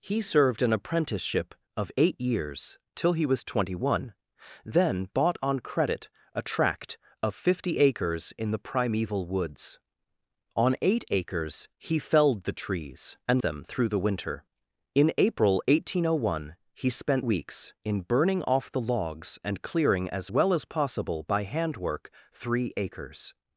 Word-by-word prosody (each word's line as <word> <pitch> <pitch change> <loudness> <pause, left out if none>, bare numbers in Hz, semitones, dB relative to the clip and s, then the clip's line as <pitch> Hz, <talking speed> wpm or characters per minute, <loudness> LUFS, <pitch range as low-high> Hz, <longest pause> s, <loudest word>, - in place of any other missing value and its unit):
He 205 +3 -2
served 140 - +5
an 115 -2 +4
apprenticeship 110 - -1 0.2
of - - -3
eight 155 +4 +4
years 110 - -2 0.2
till 175 +1 +3
he 160 -2 +1
was 130 -1 +2
twenty 95 -5 -1
one, 85 - -1 0.5
then 95 0 +2
bought 175 +1 +3
on 135 0 +1
credit - - -2 0.2
a - - -2
tract - - 0 0.2
of 110 -2 -1
fifty 180 -1 0
acres 85 - +2
in 110 -1 -3
the 110 - 0
primeval 110 -5 -1
woods. 90 -6 -3 0.8
On 125 +3 +4
eight 220 +5 +2
acres 85 -5 -2
he 160 -1 -1
felled 145 - +4
the - - -3
trees 80 -9 -5
and 125 0 +3
them 75 -7 -2
through 120 -3 -1
the 100 -2 0
winter. 100 -4 -2 0.5
In 145 +4 +6
April, 105 - +4
eighteen 165 +4 +3
oh 165 0 +3
one, 80 - -2 0.2
he 130 - -2
spent 130 +1 +1
weeks 110 -9 -1
in 105 -2 -1
burning 155 - +2
off 130 +1 +1
the 130 - 0
logs 95 -10 -2
and 100 -2 -4
clearing 95 - +1
as 95 +1 -4
well 190 - +4
as 165 - +1
possible 130 - -2
by 100 +5 0
handwork 155 - -3 0.2
three 120 +1 -2
acres. 100 -2 -5
120 Hz, 155 wpm, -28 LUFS, 95-145 Hz, 0.8 s, In